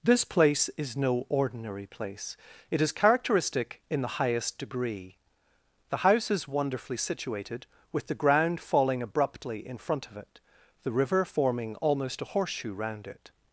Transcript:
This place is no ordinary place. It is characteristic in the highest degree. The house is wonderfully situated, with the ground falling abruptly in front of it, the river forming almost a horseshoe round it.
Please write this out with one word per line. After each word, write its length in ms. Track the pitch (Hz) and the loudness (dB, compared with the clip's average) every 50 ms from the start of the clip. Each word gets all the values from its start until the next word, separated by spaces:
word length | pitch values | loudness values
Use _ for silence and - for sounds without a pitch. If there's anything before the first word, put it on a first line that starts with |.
| - | 6
This 220 | 233 240 240 - | 4 4 4 2
place 420 | - - 180 160 147 147 - - - - | 0 4 6 6 6 6 2 -2 -2 -2
is 200 | - 151 131 110 | -8 -8 -6 -4
no 300 | 139 139 131 123 123 127 _ | -2 0 0 0 0 -2 _
ordinary 560 | 147 139 139 120 110 117 113 110 98 98 101 | 0 0 0 -2 -4 -8 -8 -8 -8 -8 -10
place. 500 | - - - 110 98 101 - - - - _ - - - - - _ | -12 -8 -8 -8 -8 -8 -10 -12 -14 -14 _ -20 -20 -20 -20 -8 _
It 100 | - 147 | 0 0
is 100 | 156 147 | 0 0
characteristic 880 | - - - 214 233 240 - - 226 180 160 - - 135 117 - - _ _ | 2 6 6 6 6 6 2 0 0 2 0 0 -2 -2 -4 -4 -8 _ _
in 140 | _ 175 139 | _ -4 -2
the 160 | 127 117 - | -2 -4 -2
highest 400 | - 139 123 117 120 110 - - | 0 0 2 2 0 -2 -4 -8
degree. 600 | - 143 107 107 123 123 120 107 98 92 92 - _ _ _ _ _ _ _ _ _ _ _ _ _ _ _ | -8 -10 -8 -6 -4 -4 -4 -6 -8 -10 -14 -18 _ _ _ _ _ _ _ _ _ _ _ _ _ _ _
The 60 | - | -6
house 340 | 120 - 185 208 233 - - | 2 4 4 4 4 2 -2
is 160 | 214 175 - | -2 -2 -2
wonderfully 500 | - 135 143 143 139 131 123 - - 127 | -4 -2 -2 0 0 -4 -6 -6 -6 -6
situated, 720 | 117 - - 165 - - 131 110 104 101 - 117 127 - _ _ _ _ _ | -6 -4 -4 -6 -6 -4 -6 -4 -6 -6 -6 -8 -10 -10 _ _ _ _ _
with 160 | - 147 - | -6 -6 -4
the 80 | - 160 | -4 -6
ground 440 | 110 147 143 143 151 160 170 175 165 | 2 4 4 6 6 4 2 -2 -4
falling 440 | - - - 147 135 131 131 123 120 | -4 2 2 4 4 4 0 -2 -4
abruptly 640 | 107 - 151 139 135 - - - 123 113 104 - | -2 0 0 0 0 0 -10 -8 -8 -8 -8 -8
in 100 | 131 123 | -10 -12
front 300 | 117 - - 160 139 - | -10 -2 -2 -2 -2 -2
of 100 | - 104 | -10 -14
it, 220 | 104 101 _ _ - _ _ _ _ _ _ _ _ _ | -14 -14 _ _ -20 _ _ _ _ _ _ _ _ _
the 80 | 135 | -2
river 320 | 110 127 135 127 190 190 | 0 0 2 2 2 0
forming 540 | 185 - - 156 139 131 123 120 113 110 107 | 0 0 0 2 2 2 2 0 -4 -6 -6
almost 440 | - - 156 143 139 135 127 - - | -2 0 0 0 0 -2 -6 -6 -8
a 100 | - - | -10 -2
horseshoe 420 | - 202 190 - - - - 110 98 | -2 -2 -2 -2 -6 -8 -8 -8 -6
round 360 | 95 107 110 110 107 101 98 | -4 -6 -6 -6 -8 -12 -14
it. 220 | 92 - _ - _ _ _ _ | -16 -16 _ -20 _ _ _ _